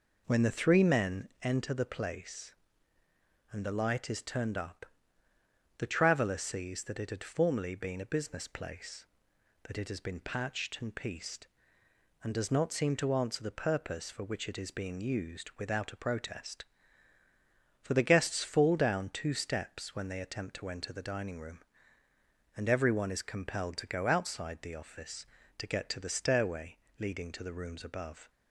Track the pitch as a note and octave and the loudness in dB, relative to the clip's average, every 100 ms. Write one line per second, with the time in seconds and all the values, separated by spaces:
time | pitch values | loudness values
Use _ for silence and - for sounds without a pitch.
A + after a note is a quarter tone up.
0 | _ _ - A#2+ A2+ - - F3+ F#3 C3 | _ _ 2 4 4 4 8 8 8 6
1 | F#2+ F#2+ - _ B2+ C3 - B2+ B2 - | 4 -2 -8 _ 0 0 0 -2 -2 -2
2 | G2 E2+ - - - _ _ _ _ _ | -4 -4 -12 -14 -16 _ _ _ _ _
3 | _ _ _ _ _ G#2+ G2 G#2 A2+ A#2 | _ _ _ _ _ -6 -2 0 2 0
4 | - A2 - B2+ A2+ G2 E2+ - - _ | -2 -6 -2 -2 0 -2 -6 -10 -20 _
5 | _ _ _ _ _ _ _ - A#2 - | _ _ _ _ _ _ _ -8 -4 4
6 | D#3+ D3+ G#2+ F#2 - G2 F#2 F#2 - G#2 | 4 6 2 0 -4 -6 -6 -8 -6 -6
7 | G#2 G2 - - E3+ B2 F2+ F#2 F#2+ F#2 | -6 -6 -6 2 4 4 -2 -4 -4 -6
8 | F#2+ D#3 D3 - - - E2+ E2 - - | -2 -4 -2 -8 -10 -10 -10 -10 -14 -16
9 | - _ _ _ _ _ - - G2+ G2 | -18 _ _ _ _ _ -8 -6 -4 -6
10 | - F2+ - B2 C3 - - - A2+ - | -6 -6 -4 -4 -4 -4 -8 -6 -6 -4
11 | A#2 E2 - - - _ _ _ _ _ | -6 -6 -10 -14 -16 _ _ _ _ _
12 | _ _ A2+ A2 G#2+ C3+ D#3+ - D3 C#3 | _ _ -4 -2 2 2 2 0 0 2
13 | C3+ C3 A#2+ - G#2+ - D#3+ D#3 - E2+ | 2 2 2 -2 -6 -2 0 0 -2 -6
14 | - - G2 A2 - G2 F#2+ - F#2+ F2+ | -6 -8 -6 -4 -4 -6 -6 -4 -4 -2
15 | A2+ B2 E2 E2+ - - G2+ G#2+ G2+ - | 0 0 -2 -8 -14 -8 -2 -2 -2 -4
16 | B2 A#2 - - - - - _ _ _ | -2 -2 -4 -10 -12 -14 -16 _ _ _
17 | _ _ _ _ _ _ _ _ - C3 | _ _ _ _ _ _ _ _ 2 4
18 | A#2+ E3 - - - D#3 D3+ E3+ C3 G2 | 8 8 8 -2 2 6 6 6 4 4
19 | G2 - D3 C3+ - A2+ - - - - | -2 -2 -2 -2 -2 -2 -2 -10 -10 -6
20 | F#2+ F#2 F#2 - F#2+ - F#2+ F2+ - F#2+ | -4 -4 -6 -6 -8 -8 -8 -6 -8 -8
21 | F#2 G2 G2 E2+ D#2+ E2+ _ _ _ _ | -6 -4 -4 -6 -10 -12 _ _ _ _
22 | _ _ _ _ _ - G#2+ B2+ C3 G#2+ | _ _ _ _ _ -4 2 6 6 4
23 | G2 F#2 - G2+ F#2+ G#2 F2+ E2 - F#2 | 0 -4 -6 -6 -4 -2 -2 -4 -6 -2
24 | G2+ E3+ F3 - E2 E2 F2 D#2+ - - | 2 2 0 -6 -6 -6 -8 -10 -12 -14
25 | D#2+ - - - - - G#2+ G2+ - - | -12 -12 -14 -20 -20 -12 -2 -2 -2 -8
26 | F#2 - - B2+ G2+ E2 D#2+ - _ - | -4 0 4 4 4 -2 -8 -16 _ -6
27 | G#2+ F#2 F2 - F2+ E2+ F2 E2 E2 F#2 | -4 -4 -8 -8 -8 -6 -8 -8 -8 -8
28 | E2 D2+ - _ _ | -8 -10 -20 _ _